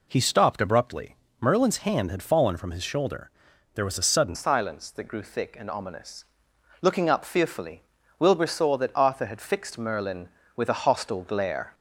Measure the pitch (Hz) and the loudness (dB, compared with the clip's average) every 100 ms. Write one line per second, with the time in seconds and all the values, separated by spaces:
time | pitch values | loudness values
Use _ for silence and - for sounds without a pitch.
0 | _ 139 - - 175 - 98 113 - 78 | _ 0 2 4 4 2 2 2 2 -10
1 | - _ _ _ 120 202 262 - 202 180 | -12 _ _ _ 2 4 2 0 -2 0
2 | 92 92 - 160 120 87 92 85 - 143 | -2 -4 2 4 4 0 -6 -8 -6 -4
3 | 131 - - _ _ _ _ - 98 92 | -4 -6 -12 _ _ _ _ -4 -4 0
4 | - - 120 82 156 135 98 73 - - | 2 2 0 -2 0 0 0 -8 -14 -12
5 | - 110 101 - - - 104 101 92 85 | -8 -10 -6 -8 -8 -10 -10 -8 -10 -14
6 | - - _ _ _ _ _ _ 180 185 | -16 -20 _ _ _ _ _ _ 0 2
7 | 170 139 - 175 160 - 82 90 _ _ | 2 2 2 0 0 -2 -12 -14 _ _
8 | _ _ 175 175 165 - 156 135 127 143 | _ _ 4 4 2 0 0 2 0 2
9 | 135 165 110 104 - 202 - - 110 110 | 2 2 -6 -6 -4 -4 -4 -8 -4 -2
10 | 98 90 90 _ _ - 117 117 143 123 | -4 -6 -12 _ _ -4 -2 2 2 2
11 | - 98 90 101 95 69 - _ | -2 -8 -4 -2 -2 -4 -8 _